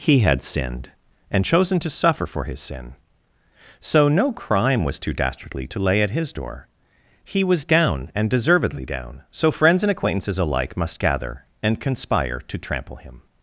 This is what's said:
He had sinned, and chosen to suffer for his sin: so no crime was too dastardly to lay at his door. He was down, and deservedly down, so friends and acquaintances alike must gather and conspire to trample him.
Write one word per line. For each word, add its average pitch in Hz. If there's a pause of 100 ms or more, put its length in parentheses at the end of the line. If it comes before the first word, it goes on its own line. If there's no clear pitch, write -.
He 139
had 71
sinned, 62 (400)
and 95
chosen 180
to 160
suffer 156
for 69
his 67
sin: 64 (840)
so 147
no 202
crime 110
was 69
too -
dastardly 65
to 98
lay 98
at 104
his 151
door. 60 (560)
He 196
was 180
down, 101
and 107
deservedly 123
down, 65
so -
friends 175
and 208
acquaintances 98
alike 67
must 85
gather 67 (180)
and 110
conspire 73
to -
trample -
him. 64 (200)